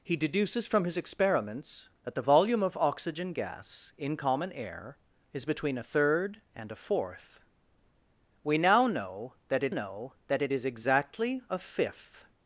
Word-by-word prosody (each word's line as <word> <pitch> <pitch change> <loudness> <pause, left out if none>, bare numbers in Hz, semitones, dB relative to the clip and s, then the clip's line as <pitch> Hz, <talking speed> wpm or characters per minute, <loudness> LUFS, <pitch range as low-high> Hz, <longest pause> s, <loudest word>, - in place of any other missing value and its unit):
He 175 - -1
deduces 200 +8 +1
from 215 -5 +2
his 175 0 0
experiments, 175 - 0
that - - -10
the - - -3
volume 195 - +5
of 185 - -1
oxygen 170 +4 0
gas, - - -1
in 145 +2 -4
common 145 +6 -1
air, 85 - -11 0.4
is 140 -2 0
between 150 -3 -2
a 120 - -7
third 160 - +1
and 110 -1 -12
a - - -10
fourth: - - -5 1.0
we 150 +1 +2
now 200 +10 +6
know 100 - -6
that 135 0 0
it 135 - -1
know 105 +6 -8
that 140 0 0
it 140 -1 0
is 135 -2 0
exactly 135 - +1
a 185 - -2
fifth. - - -6
150 Hz, 160 wpm, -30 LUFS, 130-185 Hz, 1.0 s, now